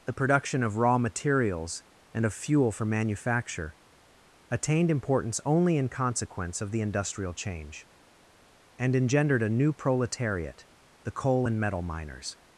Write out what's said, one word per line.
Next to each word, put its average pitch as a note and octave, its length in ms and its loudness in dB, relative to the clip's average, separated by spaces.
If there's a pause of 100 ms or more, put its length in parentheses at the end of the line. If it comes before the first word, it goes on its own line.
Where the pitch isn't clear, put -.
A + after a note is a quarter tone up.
The B2+ 80 -4
production C#3 500 2
of G#2+ 140 -2
raw A#2+ 200 6
materials A#2 840 0 (280)
and A2+ 140 0
of G#2 80 0
fuel C#3+ 380 2
for A2 140 -4
manufacture A2 920 -2 (720)
attained D#3+ 400 0
importance B2+ 560 0
only E3 320 4
in C3+ 120 0
consequence G#2+ 720 -4
of G2+ 120 -6
the A2 100 0
industrial G2+ 540 -4
change, D#2 520 -10 (920)
and B2+ 160 2
engendered C3 480 4
a G#2+ 60 2
new C3 220 2
proletariat, A#2 920 -2 (380)
the A2 80 -6
coal B2+ 360 0
and A2+ 140 0
metal G2+ 220 0
miners. D#2+ 560 -8 (200)